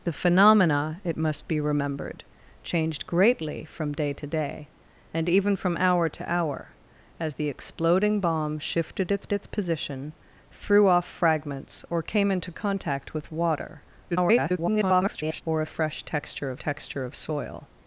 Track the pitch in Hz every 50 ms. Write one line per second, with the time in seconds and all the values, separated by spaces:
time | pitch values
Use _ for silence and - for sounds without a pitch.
0 | - 170 151 - - 180 175 185 202 214 220 214 185 165 147 143 147 156 156 190
1 | - 180 - - 160 156 147 - - - 156 151 147 151 147 147 143 143 139 139
2 | 135 - - - - - - - - - - - - - - 165 160 160 156 -
3 | - - - 170 190 233 247 - 160 151 143 147 - - - - 156 147 143 -
4 | 151 147 143 - - 143 160 156 151 139 - - 147 - _ _ _ - _ -
5 | - - - 165 160 175 170 196 180 202 196 - - 185 175 - 180 185 180 175
6 | 170 156 - - - - 175 175 170 151 135 - - - - _ _ _ - -
7 | _ _ - - 170 156 143 - 151 147 135 - - - - - 165 165 175 185
8 | 202 208 214 208 180 170 165 156 151 151 151 156 - - - 170 165 - - -
9 | 185 170 202 196 - - 202 202 - - - - 185 175 165 156 - - 139 131
10 | 135 151 - _ - - - - _ _ - - - - 202 208 208 190 180 175
11 | 170 - - - - 165 160 156 - 147 139 135 - - - - - _ 170 165
12 | 160 - - 214 202 202 196 180 - - 165 - - 202 196 196 - 165 139 139
13 | - - - 156 - - 160 160 170 170 156 - - - - 143 - - - -
14 | - - 175 175 180 175 220 247 165 175 185 175 165 180 214 214 202 185 185 180
15 | 185 208 - - 156 156 156 - - 165 160 156 156 - - - 160 156 - -
16 | - - - 147 - - - - 147 135 127 - - 156 143 - - - - 143
17 | 131 123 - - - - 156 147 120 127 - - 143 - - - _